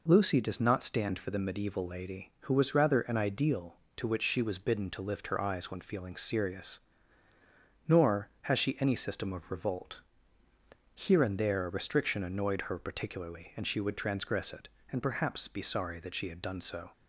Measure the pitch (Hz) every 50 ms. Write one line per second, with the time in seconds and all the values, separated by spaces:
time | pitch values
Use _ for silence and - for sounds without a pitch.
0 | _ 160 170 214 202 - - 131 107 113 101 - 113 120 127 - - - - 117
1 | 104 101 95 - - - 104 101 98 95 90 101 101 104 - 101 90 90 90 90
2 | 92 92 95 95 95 _ _ _ - - 131 135 135 - - 147 147 151 147 120
3 | - - 117 113 104 104 98 104 143 156 131 92 87 87 - _ _ _ _ -
4 | - 110 113 110 - - - 127 117 110 95 92 - 123 117 104 101 90 - -
5 | 95 101 104 - - - 98 - 98 101 95 90 - - 95 92 - - 107 95
6 | 90 92 90 - - - 113 110 101 92 92 95 - - - - _ _ _ _
7 | _ _ _ _ _ _ _ _ _ _ _ _ _ _ _ _ _ - 160 170
8 | 156 117 101 101 101 - _ _ - - 139 - - 139 131 - 135 139 123 -
9 | - - - - - 98 95 87 - - 95 82 - 104 92 90 - - - -
10 | _ _ _ _ _ _ _ _ _ _ _ _ _ _ - _ _ _ _ -
11 | - - 190 170 135 104 98 95 107 107 98 98 90 87 92 - - - - 151
12 | - - - 104 95 87 92 98 101 101 98 95 - - 95 87 - 85 - -
13 | - 104 - 98 87 85 85 90 87 - - - 98 - - 110 101 101 101 -
14 | - 107 101 98 - - 110 98 - - - - - - _ _ - - - 127
15 | - 139 120 - 160 143 - - - - - 101 95 - - 107 92 87 85 85
16 | 80 90 - - - 87 85 87 - 98 92 92 - - - 85 87 92 - _
17 | _